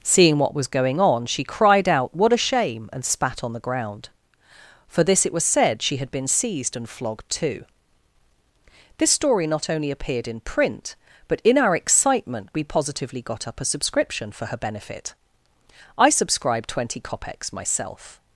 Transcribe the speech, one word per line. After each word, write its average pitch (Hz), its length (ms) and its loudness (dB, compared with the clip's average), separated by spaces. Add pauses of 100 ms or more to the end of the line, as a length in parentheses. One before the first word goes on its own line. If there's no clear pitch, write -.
Seeing 160 360 6
what 139 160 0
was 139 120 -2
going 131 320 0
on, 123 280 4
she - 160 -4
cried 202 440 4
out, 147 280 2
"What 220 180 4
a 240 40 4
shame!" 139 540 -2
and 127 140 -10
spat - 380 -2
on 117 100 -4
the 117 60 -8
ground. 113 500 -6 (800)
For - 160 0
this 185 240 4
it - 60 -4
was 165 120 -2
said 196 380 2
she 147 140 -2
had 131 120 -6
been 135 180 -6
seized 165 480 -2
and 117 140 -8
flogged 110 400 -8
too. 127 360 -4 (1300)
This 320 140 2
story 233 340 2
not 156 240 -2
only 151 220 -2
appeared 127 360 -4
in 113 120 -8
print, - 560 -2 (320)
but - 160 -2
in 247 140 6
our 220 180 4
excitement - 760 0
we 156 100 -4
positively 139 580 -4
got - 260 -8
up 117 140 -10
a 135 40 -6
subscription - 680 -2
for - 160 -10
her 120 100 -6
benefit. 107 560 -10 (840)
I 262 100 8
subscribed 120 580 0
twenty 120 320 -6
kopecks - 540 -10
myself. - 680 -6 (160)